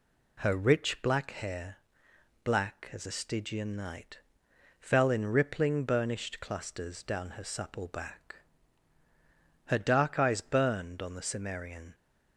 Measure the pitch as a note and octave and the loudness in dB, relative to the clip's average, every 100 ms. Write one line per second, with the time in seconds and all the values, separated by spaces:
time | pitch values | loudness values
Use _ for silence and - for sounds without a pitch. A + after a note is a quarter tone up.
0 | _ _ _ - G#2+ F#2+ G#2+ D#3 - - | _ _ _ 0 2 4 6 6 4 -2
1 | B2+ C3+ - - G2+ F2+ F2+ F#2+ _ _ | 2 2 0 -8 -6 -6 -10 -14 _ _
2 | _ _ _ _ A#2 A2+ G2 _ - G2+ | _ _ _ _ 2 2 2 _ -14 -10
3 | F#2+ - - A2+ G#2 G#2+ G#2 G2+ F#2+ E2+ | -8 -8 -4 -4 -2 -4 -4 -4 -6 -8
4 | - - _ _ _ _ - _ - C3 | -14 -20 _ _ _ _ -20 _ 2 4
5 | C3 A#2 G#2+ B2 C#3+ - D3 D3 B2+ A#2+ | 6 4 4 2 2 2 2 2 2 2
6 | A#2 A#2 - - - G2 - - F2 F2+ | 2 -2 -6 -10 -6 -6 -6 -8 -8 -10
7 | - G2 F2+ E2+ F#2+ - G2 - F2 E2+ | -6 -6 -6 -10 -10 -8 -8 -8 -8 -8
8 | E2 - _ - _ _ _ _ _ _ | -8 -14 _ -20 _ _ _ _ _ _
9 | _ _ _ _ _ _ - A#2 G#2 B2+ | _ _ _ _ _ _ -2 0 4 4
10 | D3 - C3+ A2 - C3 C3 G#2 F2 F2+ | 4 2 2 2 2 2 4 0 -6 -8
11 | F#2 F#2 - G#2+ G2 F2+ F2 E2+ E2 - | -8 -6 -6 -6 -6 -6 -8 -12 -14 -18
12 | _ _ _ | _ _ _